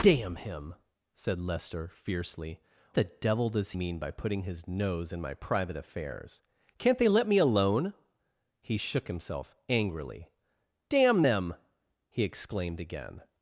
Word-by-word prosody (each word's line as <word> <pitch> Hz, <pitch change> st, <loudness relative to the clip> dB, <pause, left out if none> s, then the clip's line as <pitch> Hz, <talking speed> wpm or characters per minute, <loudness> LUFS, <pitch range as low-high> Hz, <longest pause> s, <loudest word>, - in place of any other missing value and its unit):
"Damn 120 Hz, -, +6 dB
him!" 75 Hz, +1 st, -9 dB, 0.4 s
said 95 Hz, -, -2 dB
Lester 85 Hz, -1 st, -4 dB
fiercely. 85 Hz, -3 st, -6 dB, 0.3 s
"The -, -, +4 dB
devil 115 Hz, +1 st, 0 dB
does 105 Hz, -2 st, -1 dB
mean 90 Hz, -2 st, -3 dB
by 75 Hz, -2 st, -5 dB
putting 100 Hz, 0 st, -3 dB
his 85 Hz, -2 st, -8 dB
nose 90 Hz, -3 st, -2 dB
in 85 Hz, -, -6 dB
my 85 Hz, -, -5 dB
private -, -, -2 dB
affairs? -, -, -9 dB, 0.3 s
Can't 250 Hz, +1 st, +4 dB
they 235 Hz, -2 st, +7 dB
let 220 Hz, +3 st, +6 dB
me 200 Hz, -2 st, +6 dB
alone?" 115 Hz, -, +4 dB, 0.7 s
He -, -, -2 dB
shook -, -, -1 dB
himself 85 Hz, -2 st, -6 dB
angrily. 95 Hz, -, -1 dB, 0.6 s
"Damn 250 Hz, -, +7 dB
them!" 100 Hz, -, +3 dB, 0.5 s
he -, -, -1 dB
exclaimed 85 Hz, -1 st, -3 dB
again. 85 Hz, -, -10 dB
95 Hz, 140 wpm, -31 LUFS, 85-120 Hz, 0.7 s, they